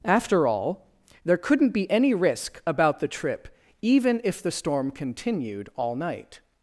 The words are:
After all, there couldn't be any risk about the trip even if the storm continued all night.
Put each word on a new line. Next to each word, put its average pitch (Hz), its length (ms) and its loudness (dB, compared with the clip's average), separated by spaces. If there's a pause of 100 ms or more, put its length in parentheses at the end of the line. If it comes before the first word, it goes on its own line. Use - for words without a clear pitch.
After 190 440 2
all, 113 400 -4 (360)
there 175 140 2
couldn't 277 320 2
be 196 220 -2
any 247 220 4
risk 170 520 0
about 156 340 2
the 147 80 -2
trip - 420 -6 (320)
even 240 420 2
if 190 180 -2
the 170 100 -2
storm 139 400 -2
continued 120 840 -6
all 120 200 -4
night. 151 460 -8 (220)